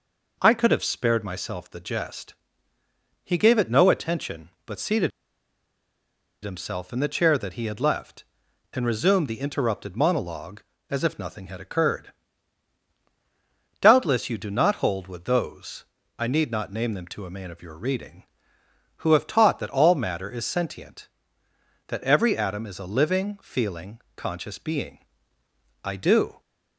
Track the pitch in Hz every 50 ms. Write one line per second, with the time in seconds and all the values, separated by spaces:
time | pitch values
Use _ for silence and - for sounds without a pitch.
0 | _ _ _ _ _ _ _ _ - 202 240 240 - 208 160 - - - - -
1 | - 117 117 113 101 98 90 92 - - 107 90 - - - 90 87 - 117 107
2 | 87 - - - - - - _ _ _ _ _ _ _ _ _ _ _ _ _
3 | _ _ _ _ _ - 180 165 202 220 240 220 - 110 117 131 175 190 - -
4 | - - 170 143 - - 87 80 80 - _ _ _ - 104 - - - 214 220
5 | 190 - _ _ _ _ _ _ _ _ _ _ _ _ _ _ _ _ _ _
6 | _ _ _ _ _ _ _ _ - 101 92 - - - 101 92 90 - 123 123
7 | 143 147 - - 180 165 151 131 - 92 82 113 117 107 107 107 131 151 113 -
8 | - - _ - - _ _ _ _ _ _ _ _ _ - 131 123 120 113 107
9 | 131 185 202 190 156 120 117 107 131 143 - 147 127 117 104 - - 101 90 107
10 | 143 175 180 139 95 87 82 76 78 87 101 107 _ _ _ _ _ _ 139 139
11 | 151 165 - - 95 82 - 104 95 87 95 90 90 _ - 165 160 143 90 -
12 | - - _ _ _ _ _ _ _ _ _ _ _ _ _ _ _ _ _ _
13 | _ _ _ _ _ _ _ _ _ _ _ _ _ _ _ _ - 202 247 262
14 | - 156 135 117 - - 117 101 110 104 98 113 147 196 208 - - 113 98 98
15 | 92 95 92 87 87 - 127 123 92 78 78 73 - - - - - _ _ _
16 | _ _ _ - 117 117 131 156 156 120 113 107 101 82 98 110 120 117 104 95
17 | 90 - - - 98 87 90 98 95 87 85 - 90 85 80 82 98 131 139 117
18 | - - 80 95 - _ _ _ _ _ _ _ _ _ _ _ _ _ _ _
19 | - 160 156 143 - - - 220 226 185 - - 113 - - 131 147 170 180 151
20 | 110 92 87 82 92 - 123 120 - - - 175 170 - - - 78 73 - -
21 | - _ _ _ _ _ _ _ _ _ _ _ _ _ _ _ _ - 120 104
22 | - 131 139 160 220 240 175 107 107 98 92 107 113 104 92 - 95 90 104 123
23 | 151 156 185 185 196 208 208 - _ - - 135 113 104 87 82 87 98 110 117
24 | _ _ _ - - 107 87 87 - 107 95 - _ 156 160 139 90 71 - _
25 | _ _ _ _ _ _ _ _ _ _ _ _ _ _ _ _ - 98 98 95
26 | - 170 220 226 - - - - _ _ _ _ _ _ _